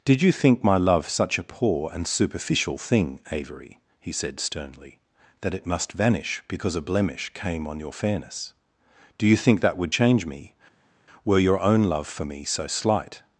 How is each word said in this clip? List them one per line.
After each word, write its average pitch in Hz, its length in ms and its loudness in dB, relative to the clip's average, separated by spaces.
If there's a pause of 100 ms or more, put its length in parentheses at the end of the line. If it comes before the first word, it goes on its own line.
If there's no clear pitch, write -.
"Did 135 200 4
you 185 80 6
think 127 320 4
my 98 140 4
love 90 300 4
such - 300 -2
a 90 60 -8
poor 78 500 -2
and 85 140 -6
superficial - 720 -2
thing, 78 400 0 (120)
Avery," 67 500 -10 (180)
he - 120 -10
said 67 280 -8
sternly, 69 580 -10 (440)
"that 92 120 -4
it 92 140 -8
must 87 240 -4
vanish - 560 0
because 87 280 -4
a 85 60 -2
blemish 90 540 -2
came 82 320 -6
on 76 120 -10
your 78 140 -10
fairness? - 640 -4 (640)
Do 104 100 2
you 110 80 8
think 110 240 4
that 90 180 0
would 87 140 -2
change 120 380 2
me? 73 260 -12 (720)
Were 98 160 4
your 95 200 4
own 107 240 4
love 76 220 0
for - 200 -8
me 73 180 -10
so 73 240 -6
slight?" - 540 -2 (180)